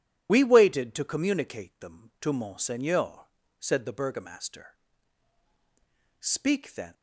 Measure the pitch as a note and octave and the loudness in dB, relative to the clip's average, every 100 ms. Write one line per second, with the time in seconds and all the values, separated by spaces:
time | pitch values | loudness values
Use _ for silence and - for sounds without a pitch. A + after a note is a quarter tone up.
0 | _ _ - A3+ C4 A#3+ G3 C#3 A#2+ C3 | _ _ 2 4 8 8 8 4 -6 -6
1 | C#3+ D3+ F3+ F#3+ B2 A#2 F#2 _ F2+ E2 | -6 -4 -2 -2 -4 -10 -14 _ -18 -18
2 | A#2 _ D#3 C3+ G#2 F#2+ - A#2+ C#3+ F3 | -20 _ -4 -2 -6 -8 -8 -6 -2 -2
3 | F#2+ C#2 - _ _ _ - C#3 A#2 A2+ | -2 -10 -20 _ _ _ -2 -2 -2 -6
4 | C3+ A2+ F2+ F2 - - - _ _ _ | -6 -6 -12 -12 -12 -14 -20 _ _ _
5 | _ _ _ _ _ _ _ _ _ _ | _ _ _ _ _ _ _ _ _ _
6 | _ _ - - C4+ C#4 - - F2 - | _ _ -8 -2 0 -2 -4 -12 -14 -14